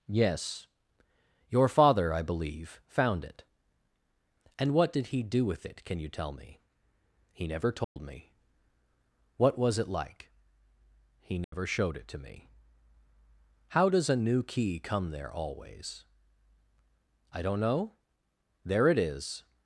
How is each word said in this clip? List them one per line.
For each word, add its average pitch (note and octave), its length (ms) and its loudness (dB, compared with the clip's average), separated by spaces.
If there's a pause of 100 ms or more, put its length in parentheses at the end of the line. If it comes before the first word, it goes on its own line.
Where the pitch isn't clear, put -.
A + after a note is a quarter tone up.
Yes. G2+ 580 0 (840)
Your B2+ 200 6
father, A2 440 6
I E2 100 0
believe, D#2+ 640 -6
found G#2+ 360 0
it."" - 200 -16 (1160)
And C#3+ 140 0
what E3 180 4
did C#3 160 -2
he C3 140 -2
do A#2+ 240 2
with F2+ 200 -4
it, - 180 -12
can F2 160 -6
you D#2 100 -6
tell D2+ 220 -6
me?'" - 300 -18 (720)
He F2+ 120 -6
never D#2+ 260 -2
told - 300 -8
me."" C#2 320 -14 (1040)
What B2+ 220 4
was A#2+ 180 2
it A2+ 100 -2
like?"" - 440 -8 (880)
He - 180 -6
never F2+ 300 -6
showed E2+ 300 -2
it B1+ 120 -16
to - 80 -12
me."" C2+ 320 -18 (1200)
How F#3 200 4
does F3+ 200 2
a C#3 60 4
new A#2+ 260 2
key G2+ 380 -2
come F#2 320 -4
there C#2+ 200 -8
always?"" C2 760 -10 (1300)
I E2+ 120 -6
don't G2 160 -2
know. C#3 340 0 (720)
There G#2 220 4
it E3 100 4
is." D2 460 -4 (220)